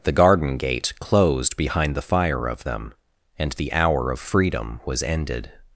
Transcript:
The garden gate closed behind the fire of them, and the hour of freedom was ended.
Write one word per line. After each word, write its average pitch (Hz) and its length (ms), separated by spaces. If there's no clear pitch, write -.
The - 80
garden 80 460
gate 64 420
closed 80 580
behind 73 380
the - 60
fire 78 460
of 60 160
them, 55 300
and 76 160
the 76 180
hour 76 400
of 64 80
freedom 62 640
was 65 180
ended. 62 480